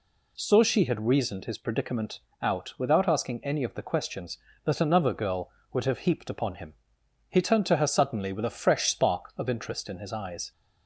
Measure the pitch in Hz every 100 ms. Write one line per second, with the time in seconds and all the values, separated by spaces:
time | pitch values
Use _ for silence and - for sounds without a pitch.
0 | _ _ _ - - 208 226 - - 113
1 | 110 139 120 95 - 107 - 113 - 120
2 | 107 - _ _ 113 92 - - 127 160
3 | 190 151 - 120 143 151 120 - - 160
4 | - - 87 - _ _ - 143 156 175
5 | 139 98 104 92 - _ _ 127 131 123
6 | - 156 - - 107 90 78 - _ _
7 | _ _ _ 185 - 220 185 151 139 -
8 | 135 110 98 98 110 - - 151 - -
9 | 113 90 - - 120 117 - 113 - 92
10 | 98 110 95 87 - _ _ _